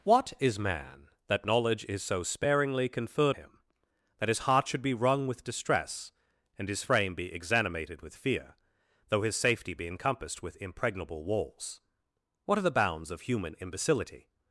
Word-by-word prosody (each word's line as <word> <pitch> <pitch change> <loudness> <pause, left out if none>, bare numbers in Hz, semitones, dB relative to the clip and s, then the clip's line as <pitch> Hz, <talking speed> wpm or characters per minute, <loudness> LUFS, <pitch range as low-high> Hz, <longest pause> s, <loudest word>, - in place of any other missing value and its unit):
What 240 +6 +6
is 130 -6 +3
man, 70 -9 -4 0.2
that 100 0 +1
knowledge 115 0 +3
is 100 -1 -5
so 90 - -1
sparingly 135 +4 +2
conferred 135 +4 +1
him! - - -19 0.6
that 105 - -1
his 115 +3 +1
heart 135 +2 +6
should 145 -4 -2
be 135 0 +1
wrung 130 +3 +3
with 125 - -5
distress, - - -1 0.4
and 100 - -7
his 100 - -2
frame 100 -9 +4
be 90 +1 -6
exanimated 90 -3 0
with - - -15
fear, - - -2 0.5
though 105 -1 +2
his 110 -3 +1
safety 115 -7 +3
be 85 0 -7
encompassed 90 +1 -3
with - - -9
impregnable 90 -4 -4
walls! 105 +3 -4 0.6
What 205 +1 +3
are 200 - -2
the 175 - +5
bounds 80 - +1
of - - -9
human 100 -11 -3
imbecility! 90 +1 -1
105 Hz, 165 wpm, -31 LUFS, 90-130 Hz, 0.6 s, What